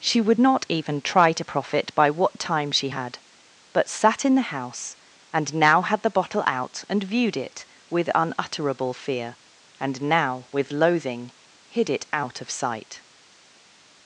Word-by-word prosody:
She 240 - +4
would 230 +1 +4
not 265 +1 +5
even 150 -3 -2
try 170 -1 +5
to 165 0 -4
profit 145 -2 -3
by 150 -1 +6
what 185 +5 0
time 150 -4 -2
she 140 -1 +2
had, 130 -2 -7 0.5
but - - +2
sat 220 +5 +2
in 265 -1 +5
the 255 -7 +2
house, 125 -4 -8 0.4
and 155 -2 -1
now 155 +2 +7
had 215 +1 -1
the 225 -3 -1
bottle 210 +3 0
out 125 -1 -2
and 200 +1 -1
viewed 225 +1 0
it - - -8 0.2
with 170 0 -1
unutterable 135 -5 -2
fear, 125 -2 -6 0.4
and 135 0 -5
now, 145 -5 +1
with 140 0 -3
loathing, 145 -6 0 0.3
hid 230 -1 -2
it - - -3
out - - -3
of - - -11
sight. - - -6
155 Hz, 160 wpm, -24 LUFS, 135-190 Hz, 0.5 s, now